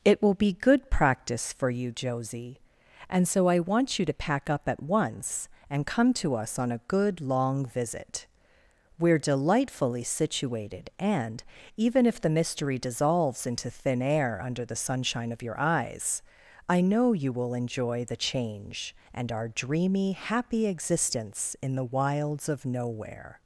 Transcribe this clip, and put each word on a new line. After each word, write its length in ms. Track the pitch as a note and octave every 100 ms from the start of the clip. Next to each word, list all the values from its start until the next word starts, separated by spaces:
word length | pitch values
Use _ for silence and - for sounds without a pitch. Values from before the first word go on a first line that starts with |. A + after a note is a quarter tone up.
It 160 | - G#3
will 140 | G#3
be 200 | G3 G#3
good 360 | F3+ B3+ C#4+ -
practice 640 | - C#3+ B2+ - A#2+ -
for 140 | - C3
you, 220 | B2 B2
Josie, 640 | A#2 B2+ A#2+ A2+ A#2+ A#2+ C3+ _ _ _ - -
and 200 | F#3 F3+
so 200 | G3 F3+
I 120 | F3+
want 400 | E3+ G#3+ C4+ -
you 60 |
to 80 | D#3
pack 360 | - - C#3+ -
up 140 | D3
at 160 | - A#2+
once 680 | C#3+ G#3 C#3 G#2+ - - - - -
and 160 | C#3+
come 260 | C#3+ - A#3+
to 200 | A#3+ D#3+
us 240 | A#2 G#2+ -
on 140 | B2
a 100 | A#2+ -
good 340 | F#3+ G3+ E3+
long 460 | C3+ C3 C3 C3+ C3
visit. 580 | B2 A#2+ - - - - _ _ _ _ _ _ -
We're 220 | E3+ D#3+
delightfully 840 | - C3+ D3 A3+ C4+ - C3 A#2+
situated 880 | A#2+ - D#3 - C3 A#2 G#2 F#2 - -
and, 460 | F#3+ F#3+ A2+ A2+ - - - -
even 300 | A#3 B3+ A#3+
if 120 | -
the 120 | E3+
mystery 480 | D#3 E3 - C#3+ B2+
dissolves 680 | B2+ A#2 D3 F3 D3 A#2+
into 240 | B2+ A#2+ B2
thin 320 | - C#3 B2
air 400 | C3 D3+ B2+ G2+
under 220 | B2+ B2
the 100 | A#2
sunshine 560 | A#2+ - B2+ B2 B2+ A#2
of 120 | A#2
your 160 | A#2 G#2+
eyes, 640 | D3 E3 A#2 - - - - _ - - -
I 140 | F3+
know 320 | F#3 G#3+ B3
you 180 | G3+ C3+
will 220 | B2 B2
enjoy 500 | B2 A#2+ - A#2+ A#2+
the 140 | A#2+ A#2
change 760 | - C3+ A2+ G#2 G2 F#2+ - - _
and 180 | - A#2+
our 180 | A2 A2+
dreamy, 640 | - B2+ D#3 F#3 G3 F#3+
happy 520 | F3+ - A3+ - A3+
existence 920 | G#3+ E3+ - E3+ - A#2+ G#2+ - - -
in 140 | C3+
the 100 | C3
wilds 640 | B2+ C3 C#3 D3 D3 D3 -
of 160 | C#3+
nowhere. 720 | C3 B2 A#2+ A2 G#2 G#2 - -